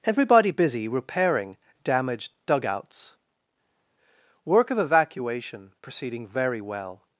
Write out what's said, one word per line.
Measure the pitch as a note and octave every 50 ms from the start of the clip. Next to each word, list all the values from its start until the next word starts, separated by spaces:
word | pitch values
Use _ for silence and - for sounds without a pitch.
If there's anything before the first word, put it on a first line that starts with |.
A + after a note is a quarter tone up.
| -
Everybody | A3 G#3+ C#4 C#4 A3+ A#3+ - -
busy | G3 E3 - F3 D3 A#2+ A#2 G#2+
repairing | A2 A#2+ C3 A#2+ - - F3+ F#3 F3+ D#3 A2+ G2 G2 F#2 _ _ _ _ _
damaged | _ - C3 B2+ C3 C3 A#2+ A2 - - _ _ _
dugouts. | - D3+ C3+ A#2+ G#2+ G2 G2+ - _ - - - - _ _ _ _ _ _ _ _ _ _ _ _ _ _ _ _ _ _ _ _ _ _ _ _ _ _ _
Work | D#3 F3 A3 A#3+ -
of | C4
evacuation | A3+ F3+ C#3 D#3+ D#3+ D#3 - - C3+ B2 A#2+ A#2+ A#2+ A2+ - - G2+ G2 G2 _ _
proceeding | - C3+ - - C#3+ B2 A#2 A#2 A#2
very | G2 G2+ C3 C3 B2+ B2 A2
well. | G2+ G#2 G2+ G2+ G2 F#2 F#2 F#2+ _ _ _